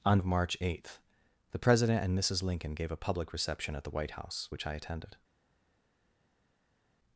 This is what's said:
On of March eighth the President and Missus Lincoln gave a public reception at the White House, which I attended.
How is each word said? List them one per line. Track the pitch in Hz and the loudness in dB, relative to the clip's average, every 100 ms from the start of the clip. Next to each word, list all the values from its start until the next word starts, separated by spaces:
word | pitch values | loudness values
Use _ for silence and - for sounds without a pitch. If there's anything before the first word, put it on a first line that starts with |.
On | 101 104 | 6 6
of | |
March | 92 90 87 - | 6 2 2 0
eighth | 90 82 - - _ _ _ _ _ | -2 -2 -10 -18 _ _ _ _ _
the | - | 0
President | 123 117 117 113 | 4 6 6 2
and | 90 | 2
Missus | 92 95 90 | 2 2 0
Lincoln | 92 87 76 | -2 -2 -4
gave | 78 82 | -4 -4
a | 78 | -2
public | - 87 82 | -2 -2 -2
reception | - - 76 - 73 | -4 -4 -4 -6 -6
at | |
the | 73 | -4
White | 73 76 | -4 -4
House, | - - - - | -6 -10 -10 -10
which | 73 78 | -8 -6
I | |
attended. | 76 - 82 - - _ _ _ _ _ _ _ _ _ _ _ _ _ _ _ _ _ _ _ | -6 -6 -8 -8 -20 _ _ _ _ _ _ _ _ _ _ _ _ _ _ _ _ _ _ _